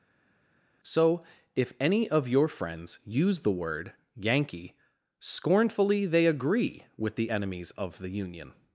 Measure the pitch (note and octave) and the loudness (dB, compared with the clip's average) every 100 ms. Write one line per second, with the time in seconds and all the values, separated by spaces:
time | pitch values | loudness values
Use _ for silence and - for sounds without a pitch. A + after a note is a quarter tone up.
0 | _ _ _ _ _ _ _ _ - D#3+ | _ _ _ _ _ _ _ _ -4 2
1 | E3 E3+ - - _ - B2 - D3 G#3 | 4 2 -6 -20 _ -2 -2 0 0 2
2 | A#3 D#3 B2+ C3 D#3 - E2+ E2 F2 - | 2 0 2 2 2 -2 -8 -6 -12 -14
3 | G#2 A#2 F#3 F#3 G#2+ F#2 E2 D#2 F#2+ - | -4 0 2 2 0 0 -2 -4 -8 -16
4 | _ - G2+ C3+ C#3+ E2+ F2 _ _ _ | _ -6 0 0 0 -8 -14 _ _ _
5 | _ _ - - D3+ G3 A3+ - G3+ G#3 | _ _ -8 -4 2 4 2 2 2 2
6 | G3 E3 E3 D3 C3 A3+ E3+ - - - | 2 4 4 2 0 0 0 -4 -20 -4
7 | G#2+ - A2 G#2+ G2+ F2+ E2+ - F#2+ - | -4 -2 -2 0 -2 -6 -8 -6 -8 -6
8 | F#2+ G2+ F#2+ F2 D2 - _ | -6 -4 -6 -8 -16 -20 _